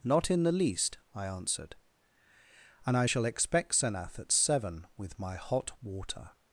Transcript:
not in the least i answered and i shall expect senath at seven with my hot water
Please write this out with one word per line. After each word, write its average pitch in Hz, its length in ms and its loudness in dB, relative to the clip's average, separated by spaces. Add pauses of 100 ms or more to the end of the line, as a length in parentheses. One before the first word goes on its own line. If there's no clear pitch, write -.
not 147 280 4
in 175 100 4
the 165 100 4
least 165 460 0 (160)
i 98 140 -6
answered - 480 -6 (1120)
and 127 100 4
i 123 80 4
shall 120 220 2
expect - 480 0
senath 98 440 -2
at - 140 -8
seven 95 640 2
with 98 240 -10
my 92 160 -6
hot - 380 -4 (100)
water - 540 -10 (160)